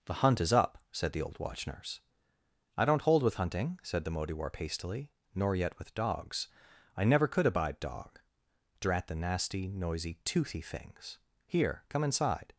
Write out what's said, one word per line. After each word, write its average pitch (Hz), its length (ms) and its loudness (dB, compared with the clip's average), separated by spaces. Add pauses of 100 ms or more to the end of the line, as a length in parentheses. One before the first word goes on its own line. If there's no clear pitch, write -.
"The - 100 -4
hunt 131 260 4
is 82 100 2
up," 117 280 4 (120)
said - 220 -2
the 78 80 -2
old - 160 -6
watch - 300 -6
nurse. - 320 -10 (760)
"I 107 100 2
don't 147 180 4
hold 160 180 6
with 117 140 2
hunting," 98 480 -2
said 85 200 -2
the 82 80 -4
Mouldiwarp 78 440 -4
hastily, 95 560 -6 (240)
"nor 98 200 2
yet 90 220 -2
with - 160 -14
dogs. - 540 -4 (500)
I 95 60 0
never 143 240 6
could 175 180 0
abide 82 340 2
dog, 62 400 -10 (600)
drat 92 280 0
the 82 60 -4
nasty, 90 540 -2
noisy, 85 560 -4
toothy - 380 -2
things! - 560 -14 (280)
Here, 127 440 0
come 143 120 -2
inside." 139 440 0 (120)